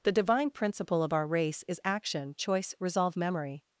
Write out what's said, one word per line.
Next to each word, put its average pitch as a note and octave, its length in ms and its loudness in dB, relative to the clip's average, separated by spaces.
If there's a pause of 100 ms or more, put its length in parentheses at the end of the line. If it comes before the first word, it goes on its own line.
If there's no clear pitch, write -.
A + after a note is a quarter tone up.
The G3+ 80 4
divine A3 380 2
principle G3+ 540 0
of D#3 100 0
our D#3 140 2
race D#3 400 0
is F3 180 -4
action, E3 500 -4
choice, F#3+ 440 -2
resolve F3+ 360 2
memory. D#3+ 480 -2 (160)